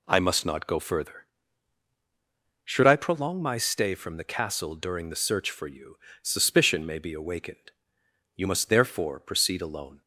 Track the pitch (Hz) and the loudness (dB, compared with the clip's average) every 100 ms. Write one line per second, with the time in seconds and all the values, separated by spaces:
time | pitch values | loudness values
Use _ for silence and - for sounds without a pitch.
0 | - 92 92 - 87 78 - 80 - 87 | 4 4 4 2 -2 -4 -2 -4 -2 -4
1 | 73 - _ _ _ _ _ _ _ _ | -4 -12 _ _ _ _ _ _ _ _
2 | _ _ _ _ _ _ - - 131 147 | _ _ _ _ _ _ -4 6 8 8
3 | - 160 147 185 151 117 - - 104 92 | 2 -2 -2 -2 -2 -2 -2 0 0 -2
4 | 90 82 - - 110 - 80 80 92 90 | -8 -10 -6 -4 -4 -4 -6 -6 -6 -6
5 | 82 80 - 104 - - 76 67 - - | -6 -4 -2 -2 -2 -8 -12 -12 -20 -20
6 | - - - - - 170 151 82 80 78 | -20 -12 -6 0 4 4 4 0 -4 -8
7 | 82 78 80 85 - - - _ _ _ | -8 -8 -6 -8 -8 -16 -20 _ _ _
8 | _ _ _ - 95 90 - 110 127 - | _ _ _ -4 -2 0 4 6 6 0
9 | 80 67 - - - 90 82 76 69 71 | -4 -6 -6 -2 0 -2 -6 -8 -10 -16